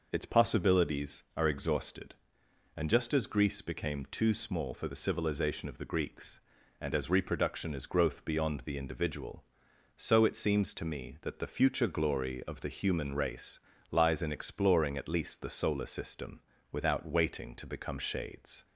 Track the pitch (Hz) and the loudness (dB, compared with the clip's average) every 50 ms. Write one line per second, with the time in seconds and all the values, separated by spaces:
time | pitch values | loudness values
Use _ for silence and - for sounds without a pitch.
0 | _ _ - 80 - - - 117 113 - - 101 87 98 92 92 87 73 73 71 | _ _ -4 -4 -4 4 4 6 6 6 4 4 6 6 6 6 4 4 0 -2
1 | 71 69 - - - _ _ 80 80 78 73 69 71 82 - - - - - - | -2 -4 -6 -12 -12 _ _ 2 2 2 2 2 0 0 0 0 0 -4 -6 -8
2 | - - - _ _ _ _ _ _ _ _ _ _ _ _ 78 78 76 104 120 | -14 -14 -18 _ _ _ _ _ _ _ _ _ _ _ _ -4 0 2 4 2
3 | 127 - - 139 104 - - 104 104 98 - - - - 82 - - 76 73 71 | 4 2 0 0 0 2 4 4 4 4 2 -2 -4 -6 -6 -4 -4 -4 -4 -4
4 | 67 - - - 110 113 107 - - - 92 85 73 65 - - - 73 71 - | -6 -8 -2 0 2 2 2 0 -2 -2 -2 -2 -2 -4 -6 -6 -6 -6 -2 -2
5 | - 101 85 85 82 80 76 71 80 76 76 - - 71 65 - 76 - - 82 | -2 0 0 0 0 0 0 0 0 0 -2 -4 -8 -8 -8 -8 -8 -4 -2 -2
6 | 76 - - - - - - - _ _ _ _ _ _ _ _ 73 73 71 76 | -2 -2 -6 -12 -12 -12 -12 -14 _ _ _ _ _ _ _ _ -4 -2 0 -2
7 | 73 78 92 95 92 - 87 76 87 80 - - - 82 71 67 67 - - 90 | 2 2 2 2 2 0 0 0 0 -2 -2 -6 -6 -4 -4 -4 -6 0 4 4
8 | 85 80 - - - 85 78 78 78 78 76 69 - - 69 69 67 65 65 62 | 4 4 2 -2 -4 -2 0 0 0 0 -2 -2 -4 -6 -6 -4 -6 -6 -2 -2
9 | 87 85 71 76 65 58 - - _ _ _ _ _ _ _ _ _ _ _ - | -2 -2 -2 -4 -8 -10 -10 -12 _ _ _ _ _ _ _ _ _ _ _ -6
10 | - - 113 113 110 107 - - - 104 101 104 98 - - - 82 82 78 69 | 0 4 6 6 6 4 2 2 2 4 4 4 2 0 -2 -4 -4 -4 -4 -6
11 | 64 65 67 73 - 78 - _ - - - - 127 131 131 - 123 98 - - | -8 -10 -12 -8 -8 -8 -6 _ -10 -8 2 2 2 2 4 2 0 0 0 0
12 | 78 76 71 67 65 65 65 62 - - 76 - - 76 - - - 98 90 82 | 0 2 2 0 0 -2 -4 -6 -6 -8 -10 -6 -8 -8 -6 -2 0 0 2 2
13 | 73 71 69 71 71 64 60 - - - - - _ _ _ _ _ _ - 82 | 0 -2 -2 -2 -2 -2 -2 -4 -6 -6 -6 -8 _ _ _ _ _ _ 2 4
14 | 82 82 82 78 85 76 76 - - - - - 98 98 90 82 78 71 69 69 | 4 4 4 2 0 -2 -2 -2 -4 -6 -2 2 4 4 6 6 4 2 -2 -4
15 | - 71 85 85 76 - - - - - - - - 80 76 69 62 - - - | -4 0 -2 -2 0 -2 -6 -6 -4 -4 -2 0 0 0 0 0 -2 -4 -4 -4
16 | - - - - 69 - - - _ _ _ _ _ _ - 73 73 78 76 71 | -4 -6 -6 -6 -8 -10 -10 -16 _ _ _ _ _ _ -6 -2 0 0 0 0
17 | - 82 76 82 85 78 - - 60 60 60 - - 67 71 69 - - 69 67 | -4 0 2 2 2 2 -2 -8 -10 -10 -10 -12 -8 -8 -10 -8 -6 -6 -6 -4
18 | - - - 67 57 - - - - - - - - _ _ | -4 -4 -4 -4 -6 -8 -12 -12 -10 -10 -10 -10 -10 _ _